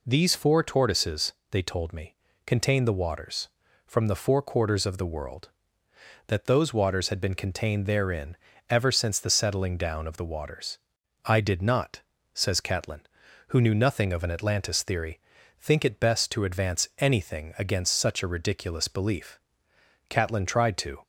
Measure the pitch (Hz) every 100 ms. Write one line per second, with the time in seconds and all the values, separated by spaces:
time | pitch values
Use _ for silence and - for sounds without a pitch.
0 | - 139 175 - 147 160 156 135 123 90
1 | 92 78 - _ _ 101 90 90 82 82
2 | 82 _ _ _ - 120 - 135 117 95
3 | 85 69 - - - _ _ _ _ 120
4 | 110 95 - 135 - 123 107 101 98 92
5 | 90 80 65 67 - _ _ _ _ _
6 | - - - 104 - 131 160 113 95 92
7 | 87 95 98 92 95 - 110 104 98 104
8 | 95 85 73 90 _ - _ 120 127 -
9 | 117 - - - 107 98 92 90 85 78
10 | 80 - 85 78 73 - - - _ _
11 | _ _ - 110 104 90 101 123 - -
12 | _ _ _ - - 90 - 90 - 76
13 | _ _ - - _ 131 117 107 131 -
14 | 98 87 87 85 107 104 - 90 - 90
15 | 80 - _ _ - _ - 156 135 104
16 | 117 113 - - 95 90 95 87 - -
17 | 139 120 - 78 80 - 95 98 90 -
18 | 117 - 90 87 104 95 90 82 - -
19 | 101 90 - - _ _ _ _ _ _
20 | _ - 110 113 92 120 120 95 73 69